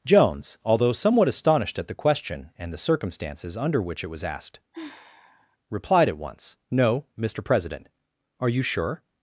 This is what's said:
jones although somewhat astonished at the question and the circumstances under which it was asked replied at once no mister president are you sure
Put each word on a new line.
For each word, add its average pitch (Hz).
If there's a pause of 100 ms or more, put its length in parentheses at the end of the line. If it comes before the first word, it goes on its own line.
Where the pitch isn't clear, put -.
jones 113
although 113
somewhat 214
astonished 139
at 87
the 90
question 85
and 85
the 78
circumstances 90
under 139
which 85
it 90
was 80
asked 76 (1080)
replied 151
at 80
once - (140)
no 127 (100)
mister 113
president 82 (500)
are 127
you 127
sure 113 (220)